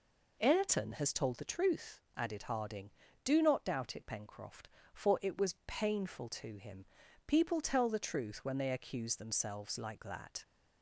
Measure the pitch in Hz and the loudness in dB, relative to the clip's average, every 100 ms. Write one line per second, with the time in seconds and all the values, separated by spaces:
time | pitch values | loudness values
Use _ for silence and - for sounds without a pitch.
0 | _ _ _ _ 240 359 392 - 104 107 | _ _ _ _ 6 6 4 0 0 -2
1 | 147 - 131 120 - - 381 320 - - | -2 0 0 0 -6 2 2 2 -4 -16
2 | _ - 117 104 - 113 107 104 98 - | _ -6 -4 -4 -4 -2 -2 -6 -10 -18
3 | - _ - 311 311 277 - 143 147 - | -20 _ 4 6 6 4 2 -2 -2 -8
4 | - 107 107 - 104 - - - - - | -8 -10 -10 -12 -12 -14 -20 -20 -20 0
5 | 202 196 196 - 190 - - - 214 208 | 4 4 2 0 -2 -2 -10 -2 0 0
6 | 185 - 120 - 117 104 107 95 - - | -4 -6 -10 -8 -8 -10 -12 -14 -16 -20
7 | - - - 302 330 330 - 269 240 214 | -20 -20 2 4 4 0 2 2 4 0
8 | - 156 110 - 135 135 135 127 - 127 | -2 -2 -2 -4 -2 0 0 -2 -2 -4
9 | 113 - 113 - 110 104 104 - 110 104 | -4 -4 -2 -2 -2 -6 -6 -6 -6 -8
10 | 104 90 - - - _ _ _ | -8 -8 -8 -14 -16 _ _ _